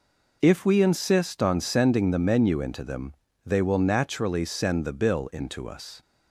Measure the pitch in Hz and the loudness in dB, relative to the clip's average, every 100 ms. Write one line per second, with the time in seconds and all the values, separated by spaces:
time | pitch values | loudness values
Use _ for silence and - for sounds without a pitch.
0 | _ _ _ _ 151 185 196 196 190 175 | _ _ _ _ 4 4 2 4 4 2
1 | - 190 175 - 98 90 - 120 127 117 | 0 0 0 -2 0 0 0 2 2 2
2 | 95 87 87 120 110 78 67 65 65 64 | 0 0 2 2 2 0 -4 -8 -10 -8
3 | 67 - _ _ - 98 92 98 92 107 | -10 -14 _ _ -2 0 0 0 2 0
4 | 139 - 107 87 85 - 98 87 76 71 | -2 -4 -4 -2 -4 -4 -2 -2 -4 -2
5 | 110 85 67 80 67 - 58 - - - | -2 -2 -6 -10 -10 -10 -12 -14 -18 -20
6 | _ _ _ | _ _ _